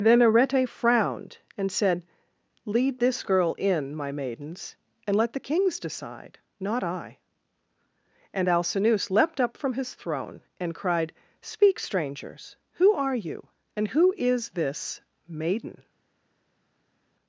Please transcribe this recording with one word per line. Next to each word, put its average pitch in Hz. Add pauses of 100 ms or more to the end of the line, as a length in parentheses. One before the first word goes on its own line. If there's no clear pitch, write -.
Then 233
Arete 254
frowned, 220 (180)
and 196
said: 180 (640)
"Lead 254
this 247
girl 185
in, 156
my 147
maidens; 143 (300)
and 202
let 233
the 277
kings 359
decide, - (200)
not 208
I". 165 (1120)
And 180
Alcinous 196
leapt 226
up 247
from 262
his 247
throne, 147 (180)
and 170
cried, 165 (260)
"Speak, -
strangers, 143 (160)
who 392
are 269
you? 170 (260)
And 214
who 339
is 247
this - (260)
maiden?" 165 (1500)